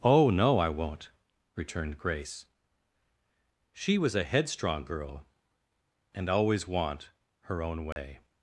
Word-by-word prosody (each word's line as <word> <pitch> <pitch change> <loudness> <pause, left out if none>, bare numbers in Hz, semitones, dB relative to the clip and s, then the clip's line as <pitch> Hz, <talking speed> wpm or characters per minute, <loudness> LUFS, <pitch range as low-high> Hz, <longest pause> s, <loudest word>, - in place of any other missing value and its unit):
"Oh, 140 +4 +9
no, 120 +8 +5
I 85 -5 +3
won't," 75 -1 -6 0.4
returned 75 -3 -6
Grace. 75 -3 -5 1.2
She 200 +1 +1
was 145 - +1
a 100 - +3
headstrong 125 - 0
girl 75 -2 -9 0.9
and 95 -2 -5
always 105 -1 +3
want 80 -6 -3 0.3
her 90 -3 -5
own 80 -1 -5
way. 70 -4 -10
85 Hz, 120 wpm, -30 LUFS, 75-105 Hz, 1.2 s, Oh